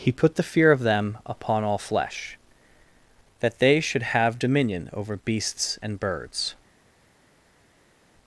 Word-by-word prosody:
He 125 Hz, -, +2 dB
put 160 Hz, +5 st, +2 dB
the 180 Hz, -, -2 dB
fear 160 Hz, -2 st, +7 dB
of 145 Hz, -, +5 dB
them 105 Hz, -2 st, 0 dB
upon 110 Hz, -1 st, -2 dB
all 105 Hz, -1 st, 0 dB
flesh, -, -, -5 dB, 1.0 s
That 120 Hz, -, -1 dB
they 140 Hz, +4 st, +7 dB
should -, -, -1 dB
have 115 Hz, 0 st, +1 dB
dominion 125 Hz, -, 0 dB
over 105 Hz, 0 st, -7 dB
beasts 110 Hz, +2 st, -2 dB
and 105 Hz, -1 st, -7 dB
birds. -, -, -4 dB
115 Hz, 130 wpm, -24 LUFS, 105-135 Hz, 1.0 s, fear